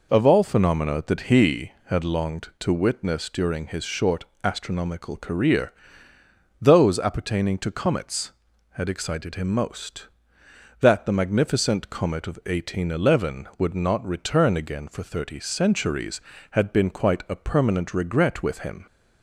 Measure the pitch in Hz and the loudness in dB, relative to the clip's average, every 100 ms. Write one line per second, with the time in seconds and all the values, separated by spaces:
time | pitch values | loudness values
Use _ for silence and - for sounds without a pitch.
0 | _ 110 127 196 196 113 90 80 76 76 | _ 4 6 6 4 2 2 2 -2 -4
1 | - - - 127 92 60 - _ - 90 | -2 -4 4 4 6 2 -10 _ -4 -2
2 | 85 82 80 80 - _ - 87 101 127 | 0 -2 -4 -8 -12 _ -2 0 0 -2
3 | 95 80 - - 87 80 78 82 - - | -4 -4 -6 -2 -2 -2 -6 -8 -8 -2
4 | 101 85 - _ 101 - - 90 87 85 | 0 0 -8 _ -4 -4 -6 -4 -4 -8
5 | - 76 - 85 143 95 65 _ - - | -10 -12 -6 0 2 2 0 _ -20 -20
6 | - _ _ _ _ _ 123 175 120 87 | -20 _ _ _ _ _ 8 8 8 4
7 | 101 117 - 104 98 95 107 - 185 98 | -2 -4 -4 0 0 -2 -4 -4 -2 -2
8 | - - - _ _ _ _ - 90 92 | -6 -8 -8 _ _ _ _ -6 -6 -6
9 | - 80 87 92 92 110 117 - - - | -6 -6 -8 -6 -2 -2 -4 -8 -16 -16
10 | - _ _ _ - - - _ 123 104 | -20 _ _ _ -20 -20 -20 _ 4 6
11 | - 98 92 104 151 131 - 101 - - | 0 0 2 0 0 0 0 -2 -4 -6
12 | 90 80 90 82 - 87 - - 87 80 | -4 -4 -8 -10 -4 -4 -4 -4 -4 0
13 | 107 156 80 65 - - 90 92 87 110 | 2 2 0 -8 -16 -4 -2 0 0 -2
14 | 92 87 - 156 151 85 78 73 73 - | -4 -8 -2 2 2 2 -4 -10 -10 -12
15 | 85 87 71 73 - - 190 202 - 71 | -8 -8 -8 -10 -10 0 0 2 0 -4
16 | 55 - - - - - 101 110 95 - | -6 -12 -16 -20 -4 -2 2 2 2 0
17 | 107 90 - 92 - 151 131 92 85 92 | 0 0 -4 -8 -2 2 2 0 -2 -4
18 | 87 120 170 - 78 - 65 - - _ | -2 0 0 0 -6 -6 -12 -12 -20 _
19 | _ _ | _ _